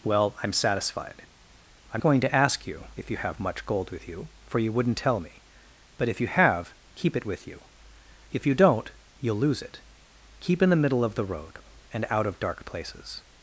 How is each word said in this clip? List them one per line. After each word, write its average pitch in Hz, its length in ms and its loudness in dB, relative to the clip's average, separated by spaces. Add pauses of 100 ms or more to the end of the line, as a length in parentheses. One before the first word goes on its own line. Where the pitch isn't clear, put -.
Well, 104 400 4
I'm 104 100 -2
satisfied. - 680 -2 (680)
I'm 110 100 -4
going 143 200 4
to 127 140 0
ask 139 320 2
you 76 200 -12 (100)
if - 120 -12
you 107 80 -4
have 87 220 -6
much 92 260 -4
gold 95 260 -2
with 87 180 -12
you, 87 200 -12 (160)
for - 140 -2
you 110 140 0
wouldn't 120 240 2
tell 117 240 0
me; - 200 -16 (560)
but 120 120 0
if 104 100 -4
you 117 80 0
have, 98 460 2 (220)
keep - 200 -2
it 127 100 -4
with 98 220 -6
you. 64 160 -16 (680)
If - 160 -6
you 139 100 4
don't, 131 360 6 (300)
you'll 113 160 0
lose 135 240 0
it. - 200 -16 (600)
Keep 175 200 2
in 190 80 6
the 170 120 6
middle 131 240 4
of 107 100 -2
the 113 100 0
road, 80 340 -8 (340)
and 113 180 -2
out 107 160 2
of 95 140 -6
dark 90 240 -4
places. - 580 -12 (200)